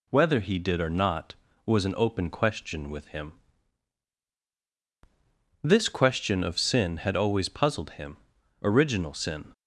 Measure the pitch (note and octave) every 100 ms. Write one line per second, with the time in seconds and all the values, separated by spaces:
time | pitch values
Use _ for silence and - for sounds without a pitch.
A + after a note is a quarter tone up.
0 | _ C3 E3 C3+ G2 F#2 F#2 E2+ E2 E2+
1 | G2 D#2+ - - _ _ - A2 G2 -
2 | A2+ - E2+ - A2 - - D#2+ D2 D2+
3 | - D2+ D2+ - _ _ _ _ _ _
4 | _ _ _ _ _ _ _ _ _ _
5 | _ _ _ _ _ _ D3 A3 - -
6 | C3 - - F#2+ F2+ - - B2+ F2+ E2
7 | G2+ F#2 G#2 G2+ F2+ - D3 - D#2 -
8 | D2 D2+ _ _ _ _ G#2 A2+ D#3 G#2+
9 | D#2+ - - D2+ - -